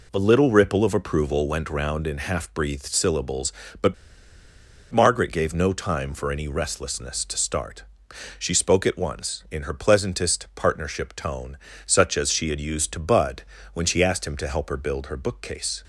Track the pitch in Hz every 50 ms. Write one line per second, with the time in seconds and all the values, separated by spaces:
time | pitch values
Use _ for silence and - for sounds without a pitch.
0 | - - - 98 98 104 120 131 147 135 107 104 101 95 101 98 110 104 95 101
1 | - - - 78 76 69 71 73 73 73 78 80 78 76 78 73 73 73 78 78
2 | 78 78 71 71 - - 92 87 - - - 80 76 73 71 69 - - - -
3 | - 92 80 73 64 65 67 65 67 - - - - - - - - 98 - -
4 | - - - - - - - - - - - - - - - - - - - 117
5 | 110 120 123 117 90 - - 82 80 80 85 82 90 95 95 - - 98 85 71
6 | 69 69 71 - - 71 71 73 76 73 69 80 76 - - - 67 67 - -
7 | 62 64 - - - - - - - - - 76 57 - - - - - - _
8 | - _ - - - - - - - - 87 - - - 95 95 - 92 - -
9 | 92 76 60 - - - - - - - - 78 71 80 73 - - - 107 101
10 | 98 98 87 - 90 82 - - - - - - - 90 - - 78 73 - -
11 | 78 - - - - 80 69 64 64 64 69 - - - - - - - - 98
12 | 92 - - 76 73 - - - 80 78 76 73 73 78 78 78 - - - 87
13 | 78 - 120 101 76 67 65 - - - - - - - - 82 85 - - 90
14 | 87 92 90 - - 76 73 71 78 73 80 80 71 - 71 65 69 73 67 69
15 | 69 - 71 65 67 120 - - - - - - - - - - -